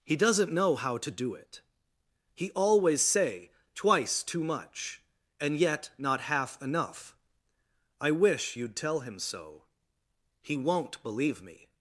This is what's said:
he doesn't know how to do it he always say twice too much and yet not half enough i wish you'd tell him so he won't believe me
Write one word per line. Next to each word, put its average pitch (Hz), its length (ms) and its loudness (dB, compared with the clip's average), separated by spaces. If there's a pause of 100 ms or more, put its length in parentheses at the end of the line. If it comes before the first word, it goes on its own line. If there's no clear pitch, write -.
he 156 120 0
doesn't 202 360 2
know 175 240 4
how 123 220 -2
to 117 140 -6
do 117 220 -4
it - 280 -16 (720)
he 185 160 -6
always 190 500 4
say 110 500 0 (240)
twice 185 480 2
too 175 200 -4
much - 600 -8 (360)
and 147 180 -2
yet 156 400 0
not 135 240 0
half 143 400 -2
enough 139 540 -4 (880)
i 147 100 2
wish 165 460 2
you'd 120 220 -8
tell 156 240 -2
him 113 180 -12
so 78 460 -10 (760)
he 151 160 -6
won't 156 460 -2
believe 117 400 -2
me 82 260 -20 (120)